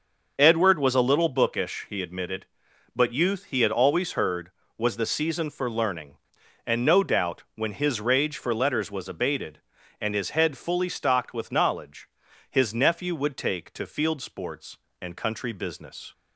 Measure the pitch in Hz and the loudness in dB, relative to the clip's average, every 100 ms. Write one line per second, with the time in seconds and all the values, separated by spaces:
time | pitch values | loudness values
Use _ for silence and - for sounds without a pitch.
0 | _ _ _ - 147 165 190 170 135 127 | _ _ _ 6 6 8 4 4 4 4
1 | 123 147 165 131 117 101 90 - - 101 | 4 2 2 2 2 2 -4 -6 -8 -6
2 | 90 92 92 95 - _ _ _ _ 117 | -4 -4 -4 -6 -10 _ _ _ _ 0
3 | 123 120 180 196 - 131 110 113 135 165 | 0 2 0 -2 -4 0 2 4 4 2
4 | 180 - 98 87 85 _ _ - 117 113 | -2 -2 -2 -2 -8 _ _ -2 -2 0
5 | 110 - 160 160 156 - 127 113 110 85 | -4 -2 -2 -2 -4 -4 -4 0 -2 -4
6 | 73 71 _ _ _ _ - 117 127 190 | -12 -20 _ _ _ _ -4 0 4 4
7 | 160 107 87 85 - - 110 98 147 107 | 4 2 0 -4 -16 -6 -4 0 -2 0
8 | 110 131 151 143 131 113 135 123 98 101 | 0 0 0 -4 -4 0 0 0 -2 -6
9 | 90 85 127 139 82 73 _ _ - _ | -6 -4 -2 -2 -6 -12 _ _ -20 _
10 | 107 104 92 156 160 - - 180 180 - | -2 -2 -2 0 0 0 -2 -2 -2 -2
11 | 139 127 - 117 - 131 170 90 73 - | 0 0 0 -8 -2 0 0 -2 -10 -18
12 | - _ _ - _ 135 117 113 143 165 | -20 _ _ -20 _ 0 0 2 2 0
13 | 180 160 143 - 120 90 - - 95 - | -6 -2 -4 -2 -4 -4 -8 -10 -8 -2
14 | 156 151 - - 87 78 - - _ _ | -2 -2 -8 -8 -8 -8 -14 -20 _ _
15 | 90 87 110 107 123 101 95 80 73 - | -10 -4 -4 -4 -8 -6 -6 -8 -14 -16
16 | - _ _ | -18 _ _